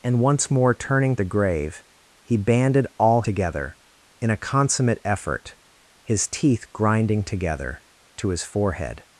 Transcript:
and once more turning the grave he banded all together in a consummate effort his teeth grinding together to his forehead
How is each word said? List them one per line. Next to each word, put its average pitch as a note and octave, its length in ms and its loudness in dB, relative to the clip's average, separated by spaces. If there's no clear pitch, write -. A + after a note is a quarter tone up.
and B2 160 2
once C#3 300 2
more B2+ 240 4
turning C3+ 420 0
the G#2 80 -2
grave F2+ 600 -2
he A#2 140 0
banded B2 520 2
all A2+ 240 4
together F2+ 560 -4
in A2+ 80 0
a A2 80 0
consummate C3+ 680 0
effort F#2+ 520 -4
his - 260 -2
teeth - 440 -2
grinding G#2+ 520 0
together D#2+ 600 -6
to G#2 100 -2
his F2 160 -2
forehead F2 600 -4